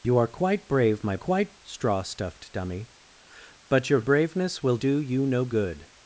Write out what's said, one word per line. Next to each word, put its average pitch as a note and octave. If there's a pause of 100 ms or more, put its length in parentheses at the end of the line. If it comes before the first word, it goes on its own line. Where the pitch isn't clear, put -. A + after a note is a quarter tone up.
"You B2
are A#2
quite F#3+
brave, A#2
my G2+
quite, F#3
straw G2
stuffed -
dummy, F#2 (800)
but C3
your C3+
braveness D#3
will B2
do C#3
you C3+
no B2+
good. G2 (180)